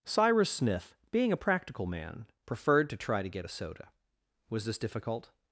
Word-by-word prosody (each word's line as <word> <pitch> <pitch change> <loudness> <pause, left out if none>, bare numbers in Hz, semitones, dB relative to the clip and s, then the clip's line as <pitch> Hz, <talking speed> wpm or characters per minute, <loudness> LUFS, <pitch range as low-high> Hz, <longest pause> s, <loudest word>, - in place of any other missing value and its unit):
Cyrus 215 -3 +5
Smith, 95 -8 -1 0.2
being 235 0 +3
a 180 - +3
practical 170 - 0
man, 90 +7 -8 0.2
preferred 145 +5 +4
to - - -6
try 110 -5 -1
to 95 - -6
get 95 -2 -8
a - - -10
soda. - - -9 0.6
Was 110 -1 -3
this 115 0 -3
difficult? 115 +1 -5
115 Hz, 175 wpm, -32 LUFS, -, 0.6 s, Cyrus